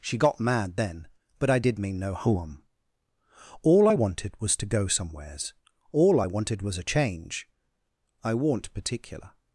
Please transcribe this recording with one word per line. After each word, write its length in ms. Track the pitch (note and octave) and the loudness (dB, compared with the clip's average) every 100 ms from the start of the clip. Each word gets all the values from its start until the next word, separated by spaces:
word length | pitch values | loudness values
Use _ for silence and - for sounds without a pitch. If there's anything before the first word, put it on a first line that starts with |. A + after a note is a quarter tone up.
She 160 | - A#2 | -6 0
got 220 | D3 - | 0 2
mad 360 | A#2 B2 F#2+ | 0 0 0
then, 320 | F#2 G#2 E2 D#2+ _ _ _ | -4 -4 -6 -16 _ _ _
but 100 | C3+ | 0
I 100 | B2+ | 2
did 200 | B2 G#2 | 2 0
mean 200 | G2 F#2 | -4 -4
no 160 | F#2+ | -6
harm. 480 | F#2 A#2 G2 D#2+ D2 _ _ _ _ _ _ _ - - - | -2 0 0 -2 -14 _ _ _ _ _ _ _ -20 -20 -2
All 260 | D#3 F#3 | 4 6
I 100 | G#3 | 6
wanted 460 | G3+ G#2 F2+ G2+ - | 4 2 0 -10 -6
was 160 | G#2+ - | -4 -2
to 80 | |
go 220 | G2+ A2 G2 | 0 0 0
somewheres; 680 | - F2 D#2 D2 D2 - _ _ _ _ | -2 -4 -10 -14 -12 -12 _ _ _ _
all 300 | D3 F#3 D#3 | 4 6 6
I 80 | F#2+ | 2
wanted 340 | G#2 G#2+ G#2+ | -2 -2 -2
was 160 | G2+ F2+ | -4 -4
a 60 | |
change, 640 | - D3 C3 E2+ - - - _ _ _ _ _ _ _ | -2 0 0 -4 -10 -12 -14 _ _ _ _ _ _ _
I 120 | A2+ | -2
warn't 400 | A#2 D3+ A2+ - | 0 2 0 -4
particular. 580 | - - A#2+ - - F#2 _ _ | -10 -8 -8 -8 -16 -16 _ _